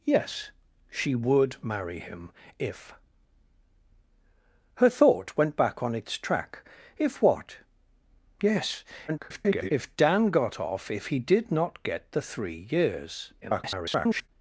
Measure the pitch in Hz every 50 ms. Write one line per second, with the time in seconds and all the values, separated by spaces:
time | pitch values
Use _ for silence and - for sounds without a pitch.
0 | _ 294 294 - - - - - - - _ _ _ _ _ _ _ _ - -
1 | - 147 131 120 117 123 139 139 135 131 - - - 110 107 101 92 87 87 82
2 | - - 90 87 85 85 _ - - - _ _ 139 104 - - - - - -
3 | _ _ _ _ _ _ _ _ _ _ _ _ _ _ _ _ _ _ _ _
4 | _ _ _ _ _ _ _ _ _ _ _ _ _ _ _ - 247 247 - -
5 | - 294 - 87 98 - - - 151 156 - - 131 107 - - 123 120 117 113
6 | - - - - - - 180 104 - - - - _ - - - - - _ -
7 | 302 285 - - 226 170 98 76 - - - - _ _ _ _ _ _ _ _
8 | _ _ _ _ _ _ _ _ - 104 - 170 - - - - - - - -
9 | - - 160 151 - - - - - 202 190 - - 190 156 123 - - _ -
10 | 151 151 180 208 226 208 160 156 123 104 - - 90 80 95 98 - - 107 101
11 | - - 156 156 - - 180 226 226 - 160 156 170 170 _ - _ - 85 85
12 | - _ - 151 - - - - 107 85 80 82 92 117 147 170 170 120 87 76
13 | 71 - - - - - - _ - - - 95 - - - 92 85 82 - -
14 | - 233 214 - - _ _ _